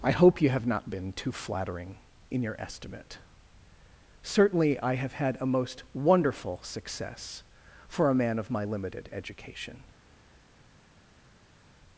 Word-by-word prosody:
I - - +4
hope 180 0 +8
you 145 - +7
have 130 -3 -1
not 115 -4 -1
been 95 0 -7
too 130 - -4
flattering 95 -4 -6 0.3
in 130 - -1
your 110 -2 -5
estimate. - - -12 1.0
Certainly 170 -9 +4
I 125 +2 0
have 130 0 -4
had 140 -3 -1
a 130 - -3
most 130 0 -1
wonderful 140 - +3
success - - -9 0.4
for 165 -4 +2
a 135 - +4
man 120 -3 +2
of 110 - -5
my 105 - -2
limited 105 -3 -6
education." - - -11
130 Hz, 130 wpm, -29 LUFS, 105-140 Hz, 1.0 s, hope